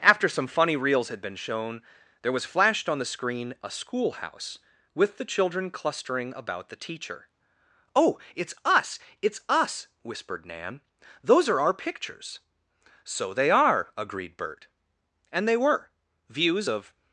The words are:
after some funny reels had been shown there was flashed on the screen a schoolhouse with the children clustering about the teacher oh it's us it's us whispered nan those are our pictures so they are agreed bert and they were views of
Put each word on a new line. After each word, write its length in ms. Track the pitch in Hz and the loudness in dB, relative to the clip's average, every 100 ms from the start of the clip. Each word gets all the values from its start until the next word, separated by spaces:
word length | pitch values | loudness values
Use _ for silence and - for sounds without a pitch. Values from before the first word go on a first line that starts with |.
after 260 | 202 208 170 | 6 6 2
some 200 | - 131 | 0 -2
funny 280 | - 165 | 2 2
reels 340 | 147 135 135 117 | 2 2 2 0
had 120 | 110 | -8
been 140 | 101 | -10
shown 460 | 98 - 110 113 117 - - _ _ | -10 -6 -6 -6 -8 -14 -20 _ _
there 80 | 123 | -2
was 140 | 127 | -2
flashed 440 | - 170 208 214 - | 0 4 4 4 -2
on 100 | 143 | -2
the 60 | |
screen 480 | 123 - 123 120 120 123 | -4 -4 -4 -4 -8 -10
a 60 | 104 | -10
schoolhouse 880 | - - 247 214 - 80 - - - _ _ _ | -10 -6 -2 -2 -2 -12 -10 -14 -14 _ _ _
with 220 | 151 208 - | 0 0 0
the 80 | |
children 440 | 240 - 185 180 185 | -6 0 0 0 -8
clustering 640 | - 151 - - 127 123 | -6 -6 -6 -6 -6 -6
about 360 | 131 110 87 - | -8 -8 -8 -10
the 120 | - | -14
teacher 460 | - 165 - - - _ _ _ _ _ _ | -12 -12 -12 -14 -16 _ _ _ _ _ _
oh 220 | 262 320 - - | 4 4 2 -10
it's 200 | - 180 - | -10 -10 -4
us 320 | 302 370 - - - _ | 2 2 2 -14 -16 _
it's 200 | 214 - - | -2 -2 0
us 400 | 294 302 - - _ | 2 2 -4 -14 _
whispered 440 | 117 107 - 87 | -10 -10 -8 -10
nan 360 | 85 82 87 135 _ _ - - | -10 -10 -10 -12 _ _ -20 -8
those 240 | - 294 269 | 6 6 6
are 120 | 147 | 2
our 140 | 151 | 2
pictures 680 | 180 330 - - - - - _ _ _ _ _ _ | 0 -6 -8 -12 -12 -16 -16 _ _ _ _ _ _
so 300 | - - 98 | -12 -6 -4
they 180 | 101 139 | 0 4
are 400 | 220 285 127 85 | 6 4 2 -2
agreed 420 | - 101 98 87 - | -8 -6 -6 -8 -8
bert 300 | 80 - - _ _ _ _ _ _ | -10 -10 -20 _ _ _ _ _ _
and 160 | 170 214 | -2 0
they 100 | 233 | 2
were 340 | 277 - - _ _ _ _ | 2 0 -4 _ _ _ _
views 400 | 135 170 185 | 0 2 2
of 300 | 175 107 - _ _ | 0 -4 -6 _ _